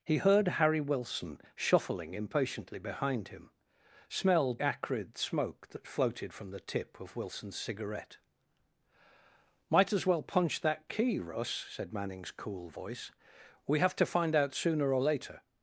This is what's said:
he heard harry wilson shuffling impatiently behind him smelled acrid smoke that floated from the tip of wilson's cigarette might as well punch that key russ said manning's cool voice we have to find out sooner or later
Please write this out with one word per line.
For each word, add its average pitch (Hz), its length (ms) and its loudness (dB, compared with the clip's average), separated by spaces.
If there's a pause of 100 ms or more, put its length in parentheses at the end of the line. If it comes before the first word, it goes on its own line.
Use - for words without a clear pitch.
he 156 140 2
heard 196 300 6
harry 156 340 4
wilson 123 580 -4 (160)
shuffling 90 580 2
impatiently 104 680 -4
behind 110 480 -2
him - 240 -16 (580)
smelled 147 520 2
acrid 127 580 -2
smoke - 520 -2
that - 180 -12
floated 117 440 0
from 98 200 -10
the 95 80 -8
tip - 400 -4
of 95 160 -12
wilson's 101 420 -6
cigarette 104 600 -6 (1500)
might 185 220 6
as 180 140 0
well 175 160 4
punch - 400 0
that - 260 -2
key 220 320 0
russ - 500 -4
said 92 220 -8
manning's 98 400 -6
cool 90 380 -8
voice 92 420 -10 (560)
we 151 120 2
have 175 180 2
to 165 80 6
find 165 300 2
out 143 180 4
sooner 151 400 2
or 131 80 4
later 147 400 -2 (200)